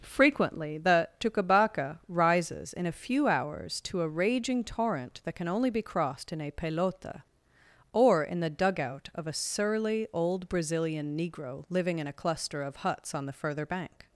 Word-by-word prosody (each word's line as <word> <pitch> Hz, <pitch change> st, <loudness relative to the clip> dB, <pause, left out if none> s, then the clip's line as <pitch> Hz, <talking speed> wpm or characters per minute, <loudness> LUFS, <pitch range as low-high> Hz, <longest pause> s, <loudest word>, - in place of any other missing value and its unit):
Frequently 215 Hz, -, +3 dB
the 170 Hz, +1 st, +5 dB
Tucabaca 200 Hz, -, +3 dB
rises 170 Hz, -1 st, +2 dB
in 180 Hz, -, -4 dB
a 170 Hz, -, -1 dB
few 270 Hz, -, 0 dB
hours 150 Hz, -9 st, 0 dB
to 185 Hz, -4 st, -3 dB
a 165 Hz, -, 0 dB
raging 235 Hz, +9 st, +1 dB
torrent 220 Hz, -, -3 dB
that 165 Hz, -, -6 dB
can 175 Hz, -1 st, -5 dB
only 225 Hz, +9 st, +2 dB
be 225 Hz, -3 st, -1 dB
crossed 155 Hz, -4 st, -3 dB
in 160 Hz, -, -6 dB
a 145 Hz, -1 st, -6 dB
pelota, 175 Hz, +5 st, -3 dB, 0.7 s
or 215 Hz, -8 st, +7 dB
in 175 Hz, -, -4 dB
the 165 Hz, -1 st, 0 dB
dugout 150 Hz, -4 st, -1 dB
of 170 Hz, -1 st, -8 dB
a 160 Hz, -, -5 dB
surly 220 Hz, +5 st, 0 dB
old 175 Hz, +2 st, -1 dB
Brazilian 160 Hz, -3 st, -2 dB
negro 160 Hz, -6 st, -6 dB
living 180 Hz, -2 st, 0 dB
in 150 Hz, -, -5 dB
a 145 Hz, -, -8 dB
cluster 155 Hz, -2 st, -3 dB
of 140 Hz, 0 st, -8 dB
huts 185 Hz, -3 st, -3 dB
on 150 Hz, -3 st, -4 dB
the 140 Hz, -, -7 dB
further 150 Hz, +1 st, -4 dB
bank. 180 Hz, -2 st, -8 dB
170 Hz, 170 wpm, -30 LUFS, 155-205 Hz, 0.7 s, or